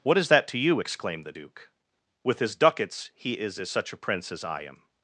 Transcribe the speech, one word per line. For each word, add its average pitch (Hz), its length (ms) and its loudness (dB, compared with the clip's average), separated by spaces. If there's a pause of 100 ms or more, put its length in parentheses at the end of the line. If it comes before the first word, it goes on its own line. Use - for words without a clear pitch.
"What 160 140 4
is 185 120 0
that 143 200 8
to - 80 -6
you?" 143 220 2
exclaimed 82 480 -6
the 76 80 -14
duke. 76 400 -18 (540)
"With 127 140 0
his 113 180 -2
ducats - 580 2
he 123 200 -6
is 101 260 -6
as 92 100 -8
such - 240 -4
a 110 40 -14
prince 92 360 -6
as 82 100 -10
I 78 200 -8
am!" 69 220 -18 (200)